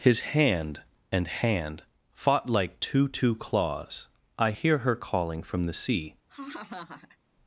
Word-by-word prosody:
His 125 -4 +7
hand 90 - +2 0.3
and 90 -2 +1
hand 85 -7 -1 0.3
fought - - +1
like 95 -6 0
two 140 0 +3
two 125 -3 +1
claws - - -3 0.3
'I 110 -1 +4
hear 155 +9 +3
her 125 -3 +1
calling 85 -6 -3
from 90 -1 -3
the 85 - -3
sea!' 80 -2 -2
105 Hz, 130 wpm, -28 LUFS, 85-125 Hz, 0.3 s, His